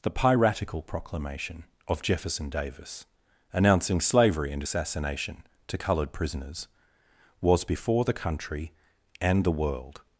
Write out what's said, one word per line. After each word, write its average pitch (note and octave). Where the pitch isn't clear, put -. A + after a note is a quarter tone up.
The -
piratical A2+
proclamation D#2+
of E2+
Jefferson D#2+
Davis, C#2
announcing F#2+
slavery E2+
and D2
assassination D2
to -
colored D#2+
prisoners, D2
was F2
before A#2
the A#2+
country D#2
and F#2
the E2+
world. C#2